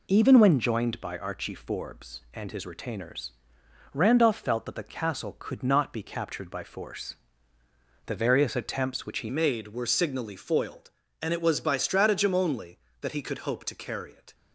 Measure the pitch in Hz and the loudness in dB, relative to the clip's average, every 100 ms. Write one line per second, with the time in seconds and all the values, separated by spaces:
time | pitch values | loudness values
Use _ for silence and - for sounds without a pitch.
0 | - 202 226 262 208 139 120 117 120 - | 4 4 10 10 10 6 2 2 0 -2
1 | 90 87 95 98 - 95 - 98 76 - | -8 -6 -6 -6 -8 -10 -4 -4 -4 -12
2 | - - - 110 101 98 87 85 120 107 | -16 -18 -14 -10 -8 -8 -10 -10 -8 -8
3 | 82 - - _ _ _ _ - - 135 | -10 -12 -14 _ _ _ _ -20 -12 2
4 | 190 247 233 196 - 113 - 113 - - | 4 6 4 2 -2 -2 -2 -8 -10 -4
5 | 165 151 107 - - 107 127 139 - 113 | -4 -4 -8 -10 -10 -4 0 2 0 -8
6 | - 123 107 - 90 90 87 - 85 - | -8 -8 -6 -8 -8 -8 -10 -12 -12 -12
7 | - - _ _ _ _ _ _ _ _ | -14 -16 _ _ _ _ _ _ _ _
8 | - 98 117 131 143 127 - - 131 - | -8 0 4 4 4 0 -4 -4 -4 -4
9 | - - 110 139 160 117 104 113 117 - | -8 -8 -6 0 0 -2 -6 -6 -4 -2
10 | 165 131 110 95 - 160 104 - - _ | -2 -2 -6 -10 0 0 0 -8 -20 _
11 | _ _ 160 170 165 135 156 135 - 190 | _ _ -4 0 0 0 0 0 0 2
12 | 214 190 196 185 180 123 87 - _ _ | 2 2 2 2 0 -2 -6 -16 _ _
13 | 139 147 - 131 - 117 - - - 107 | -6 -6 -6 -6 -4 -4 -8 -10 -8 -8
14 | 87 - - _ _ | -8 -16 -20 _ _